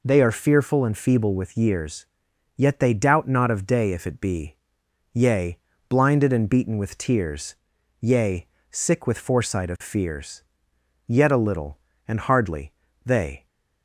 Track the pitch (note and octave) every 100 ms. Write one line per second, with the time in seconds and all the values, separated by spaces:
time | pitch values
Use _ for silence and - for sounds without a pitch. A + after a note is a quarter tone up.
0 | B2+ C#3+ A#2+ - - D3 C3 D3 B2 G#2+
1 | - B2+ G#2+ F#2+ F#2 - A2+ F#2 D#2 -
2 | - _ _ _ _ - C3+ - B2+ G#2+
3 | C#3 D#3 C#3 C3 B2 G#2+ F#2+ B2 G#2+ F2
4 | F#2 C#2 G2 F2 D#2 _ _ _ _ _
5 | _ A#2+ B2 G#2 F2 E2+ _ _ _ B2+
6 | C3+ D3 C#3 B2 G#2 B2+ G#2+ G#2+ G2 -
7 | - A#2 E2 D2 - - _ _ _ _
8 | A2 B2 G#2+ F2+ - _ _ - - E3
9 | - A2+ - B2 A2 G#2 F2 F2 - G#2+
10 | F2 D2 - - _ _ _ _ _ _
11 | - A#2+ D3 C3 G#2+ F2 D2 - _ _
12 | - A2 - C3 G2 D2+ C#2 _ _ _
13 | - B2 D2+ C#2 _ _ _ _